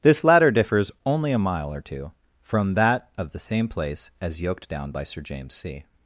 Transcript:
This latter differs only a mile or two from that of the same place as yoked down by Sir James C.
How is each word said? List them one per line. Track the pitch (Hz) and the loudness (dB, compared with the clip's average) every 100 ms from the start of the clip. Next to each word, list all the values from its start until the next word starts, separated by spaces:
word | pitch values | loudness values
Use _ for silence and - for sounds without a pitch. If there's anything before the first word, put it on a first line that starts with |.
This | 151 151 | 6 6
latter | 160 170 160 | 6 6 6
differs | 113 107 104 98 - | 4 2 2 0 -4
only | 135 156 151 | -4 -2 0
a | 123 | 0
mile | 95 87 73 | 0 -2 -6
or | 71 | -8
two | - 69 71 _ _ _ | -10 -12 -12 _ _ _
from | _ 110 98 | _ -2 0
that | 95 113 123 _ - | 2 2 2 _ -10
of | 82 | -8
the | - | -6
same | - 110 113 | -4 -2 -2
place | 90 76 73 - _ | -4 -6 -6 -10 _
as | 87 80 | -8 -4
yoked | 87 92 - | -4 -6 -8
down | 73 71 | -10 -8
by | 67 | -8
Sir | 69 - | -8 -10
James | 71 69 65 | -10 -12 -8
C. | - 85 71 - _ | -8 -8 -14 -18 _